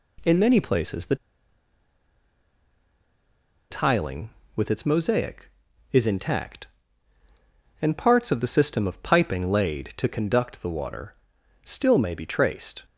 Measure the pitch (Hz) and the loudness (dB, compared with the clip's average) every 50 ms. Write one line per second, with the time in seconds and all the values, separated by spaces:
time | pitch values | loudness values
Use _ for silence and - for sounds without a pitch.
0 | _ _ _ - - 170 170 180 202 240 254 208 - - 101 87 78 - - 87 | _ _ _ -2 2 2 4 4 6 6 4 4 4 2 -2 -2 0 -4 -6 -8
1 | - - 135 - _ _ _ _ _ _ _ _ _ _ _ _ _ _ _ _ | -2 -2 -2 -2 _ _ _ _ _ _ _ _ _ _ _ _ _ _ _ _
2 | _ _ _ _ _ _ _ _ _ _ _ _ _ _ _ _ _ _ _ _ | _ _ _ _ _ _ _ _ _ _ _ _ _ _ _ _ _ _ _ _
3 | _ _ _ _ _ _ _ _ _ _ _ _ _ _ - - 151 143 127 104 | _ _ _ _ _ _ _ _ _ _ _ _ _ _ -8 -4 0 0 0 0
4 | 78 69 67 73 110 113 _ - _ _ _ - 104 - 175 - - 147 151 170 | -2 -4 -6 -10 -10 -12 _ -20 _ _ _ -4 -2 -2 -2 -2 0 0 0 0
5 | 160 - 226 156 - - - - - _ _ _ _ _ _ _ _ _ - 131 | 0 0 0 0 -2 -4 -10 -16 -20 _ _ _ _ _ _ _ _ _ 2 4
6 | 104 110 98 95 - - 143 87 - - - - - - _ _ _ _ _ _ | 4 4 0 0 -2 -4 -4 -4 -4 -8 -16 -20 -20 -20 _ _ _ _ _ _
7 | _ _ _ _ _ _ _ _ _ _ _ _ _ _ _ _ - 156 156 - | _ _ _ _ _ _ _ _ _ _ _ _ _ _ _ _ -2 -2 -2 0
8 | - 240 240 240 240 - 143 117 123 123 - 147 147 - - 113 104 92 - - | 2 4 4 4 2 0 -2 0 0 0 2 2 2 2 0 -2 -2 -2 -4 -6
9 | - - 170 175 170 - 95 90 90 90 98 104 101 82 76 69 67 - - - | 0 2 4 4 4 2 -2 -2 0 2 2 2 2 0 -2 -4 -8 -12 -6 -4
10 | - - - 113 107 101 120 123 123 - - - - 87 82 78 69 60 55 55 | -4 -4 -2 -4 -2 2 2 0 0 -2 -12 -8 -8 -6 -6 -4 -6 -8 -8 -12
11 | 65 - _ _ _ _ _ _ _ _ _ _ _ - - - - 262 247 160 | -12 -14 _ _ _ _ _ _ _ _ _ _ _ -12 -8 0 2 4 4 4
12 | 107 87 85 80 82 - - - 135 90 - - - - - - - _ _ | 4 0 -2 -6 -8 -6 0 0 0 0 0 -6 -12 -12 -14 -14 -18 _ _